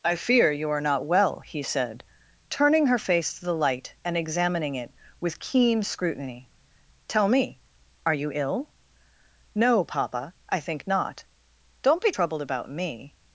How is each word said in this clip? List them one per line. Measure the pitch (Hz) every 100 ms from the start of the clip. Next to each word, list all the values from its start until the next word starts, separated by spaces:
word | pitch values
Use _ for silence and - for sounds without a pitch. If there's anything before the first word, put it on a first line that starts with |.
"I | 170
fear | 175 - 247 165
you | 147 151
are | 147
not | 147 139
well," | 143 180 180 -
he | - 135
said, | 135 139 123 120 - _ _ _ _
turning | - 294 311 285
her | 240
face | - 170 165 -
to |
the | 175
light | 165 147 127 - -
and | 175
examining | 170 160 160 175 175 151
it | 131 120 - - -
with | 170 -
keen | - 262 240 226
scrutiny; | 196 - 175 - 135 123 131 _ _ _ _ _ -
"tell | 214 202
me, | 254 208 - _ _ _ _
are | 165
you | 151 147
ill?" | 147 139 208 302 _ _ _ _ _ _ _ _
"No, | 208 240 233
papa, | 165 147 123 120 143 _ -
I | 180
think | 147 156 -
not. | 190 - - - _ _ _ _ _
Don't | 262 339
be | 427
troubled | - 165 156
about | 139 127 -
me." | 147 180 117 139 _ _